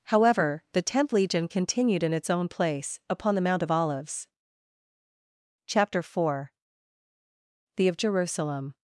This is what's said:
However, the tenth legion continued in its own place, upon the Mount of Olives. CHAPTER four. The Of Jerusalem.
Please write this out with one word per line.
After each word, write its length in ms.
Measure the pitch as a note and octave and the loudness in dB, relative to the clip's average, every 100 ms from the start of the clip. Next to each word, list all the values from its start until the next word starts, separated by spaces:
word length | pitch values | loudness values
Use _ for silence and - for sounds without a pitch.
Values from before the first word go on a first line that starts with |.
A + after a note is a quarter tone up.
However, 580 | - G#3+ A3+ A3+ D#3 D3+ _ | 2 4 6 4 0 -2 _
the 80 | F#3 | -2
tenth 320 | - C4 C#4+ | 0 0 2
legion 360 | G#3+ F#3+ F3 | 2 2 0
continued 580 | E3+ F#3+ F#3 - B3 F3+ | -2 -2 -2 0 2 2
in 100 | E3 | 0
its 160 | D#3+ - | -2 -2
own 180 | F3 F3 | -2 -2
place, 520 | - E3+ C#3+ - - _ | -2 -2 -2 -8 -12 _
upon 260 | F#3 G#3+ | -4 0
the 60 | G3+ | 0
Mount 220 | F3+ F#3 | 0 0
of 80 | D#3+ | 0
Olives. 560 | D#3+ E3 C#3 D3+ - - _ _ _ _ _ _ _ _ _ _ _ _ _ | 0 0 -4 -8 -12 -14 _ _ _ _ _ _ _ _ _ _ _ _ _
CHAPTER 360 | - A3 G3+ F#3 | -2 0 2 -2
four. 500 | - F3+ E3 C#3 C#3 _ _ _ _ _ _ _ _ _ _ _ _ | -4 -2 -2 -2 -8 _ _ _ _ _ _ _ _ _ _ _ _
The 120 | - F#3 | 0 0
Of 100 | E3+ | 2
Jerusalem. 800 | A3 F#3+ F3+ - D3+ C#3 C3+ - _ | 0 0 -2 -2 -4 -4 -8 -12 _